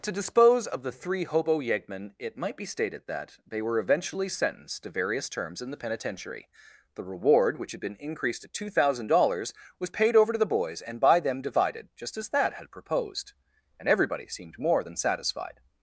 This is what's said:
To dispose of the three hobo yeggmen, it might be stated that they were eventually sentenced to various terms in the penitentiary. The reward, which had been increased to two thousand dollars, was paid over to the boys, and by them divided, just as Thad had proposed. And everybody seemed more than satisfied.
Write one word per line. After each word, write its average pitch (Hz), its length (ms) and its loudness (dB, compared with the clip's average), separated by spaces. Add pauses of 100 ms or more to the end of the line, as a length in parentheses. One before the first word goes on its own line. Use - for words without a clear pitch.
To 208 80 -6
dispose 233 540 6
of 135 160 -6
the 127 100 -4
three 180 340 -4
hobo 160 340 2
yeggmen, 101 580 -4
it 113 200 -8
might 180 200 -4
be 104 80 -8
stated 92 400 -4
that 76 400 -8
they 110 160 -4
were 113 160 0
eventually 165 520 0
sentenced 76 520 -4
to 104 80 -12
various 95 400 -2
terms 87 320 -8
in 123 80 -8
the 143 80 -10
penitentiary. 107 720 -8 (460)
The 104 80 -8
reward, 107 560 4
which - 120 -8
had 98 100 -10
been 101 160 -6
increased 143 440 -6
to 101 60 -18
two 208 240 -10
thousand 139 360 2
dollars, 117 460 2 (240)
was 180 140 -6
paid 220 240 2
over 220 180 8
to 220 60 -4
the 214 60 4
boys, 92 360 -2
and 117 180 -8
by 147 200 8
them 135 240 -2
divided, 120 520 0
just - 220 -10
as 220 120 -8
Thad 285 240 2
had - 180 -14
proposed. - 600 -4 (460)
And 92 80 -4
everybody 123 400 2
seemed 85 300 -12
more 143 260 2
than 85 140 -10
satisfied. - 640 -4 (240)